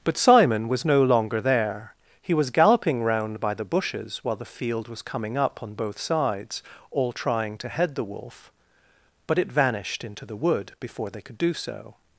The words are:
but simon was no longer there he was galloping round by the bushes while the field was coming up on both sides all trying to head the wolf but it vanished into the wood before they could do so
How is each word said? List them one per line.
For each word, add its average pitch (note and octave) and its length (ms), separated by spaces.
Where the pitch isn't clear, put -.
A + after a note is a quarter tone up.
but - 140
simon C3 500
was B2 180
no C#3 180
longer A2+ 360
there G#2+ 520
he F3 100
was D3+ 160
galloping D#3+ 540
round A2 360
by G#2 140
the G#2 120
bushes G#2 580
while A#2 120
the A2+ 100
field A#2 420
was A#2 140
coming A2+ 360
up C#3 260
on G#2+ 120
both G#2 240
sides A#2 640
all B2+ 220
trying A2 460
to B2 100
head D3+ 280
the C3 80
wolf G2+ 460
but D#3+ 120
it D3 140
vanished B2 520
into G#2+ 220
the G#2+ 100
wood A#2 440
before A2+ 300
they G2+ 120
could A2+ 160
do E3+ 160
so G#2+ 420